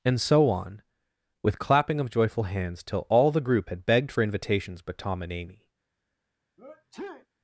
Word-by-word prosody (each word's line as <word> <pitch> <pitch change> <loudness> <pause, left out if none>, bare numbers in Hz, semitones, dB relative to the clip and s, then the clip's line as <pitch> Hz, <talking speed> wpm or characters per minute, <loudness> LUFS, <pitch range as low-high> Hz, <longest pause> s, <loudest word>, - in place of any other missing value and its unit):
And 125 -1 +1
so 150 +4 +5
on, 95 0 -5 0.6
with 105 -2 0
clapping 145 +2 +2
of 135 -4 -3
joyful 115 0 0
hands 90 -3 -6
till - - -6
all 120 +7 +6
the 160 +1 0
group 125 -6 0
had 90 +1 -11
begged 120 +5 +3
for 115 - 0
invitations 100 -4 -3
but 90 +1 -12
Tom 95 -2 -6
and 85 +1 -10
Amy. 85 +4 -12
105 Hz, 160 wpm, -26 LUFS, 90-125 Hz, 0.6 s, all